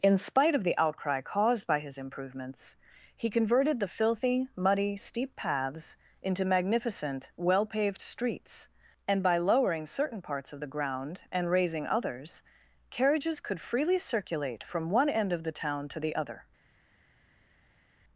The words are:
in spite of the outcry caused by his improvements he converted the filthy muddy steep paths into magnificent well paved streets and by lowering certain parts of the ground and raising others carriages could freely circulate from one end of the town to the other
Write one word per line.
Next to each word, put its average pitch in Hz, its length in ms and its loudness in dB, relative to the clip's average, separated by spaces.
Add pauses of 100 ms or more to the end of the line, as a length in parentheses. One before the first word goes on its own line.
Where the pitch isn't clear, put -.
in 196 140 8
spite 294 380 4
of 233 80 2
the 175 160 2
outcry 151 420 0
caused 214 460 0
by 156 100 4
his 147 220 -6
improvements 135 760 -8 (400)
he 233 140 -2
converted 240 500 4
the 202 80 0
filthy 247 680 0
muddy 202 420 2
steep - 380 -4
paths 143 600 -2 (280)
into 190 200 0
magnificent 185 960 0
well 185 300 4
paved 208 340 -2
streets - 680 -4 (400)
and 196 140 2
by 180 160 4
lowering 180 480 2
certain 226 380 -2
parts 143 300 -6
of 143 80 -10
the 139 120 -8
ground 139 580 -4
and 180 200 0
raising 165 360 2
others 156 560 -2 (460)
carriages 294 520 0
could 175 200 -4
freely 311 380 0
circulate 147 680 -2
from 165 260 -4
one 262 200 4
end 202 240 0
of 165 100 -6
the 160 80 -2
town 147 360 -4
to 147 120 -8
the 151 160 -2
other 120 300 -6 (1700)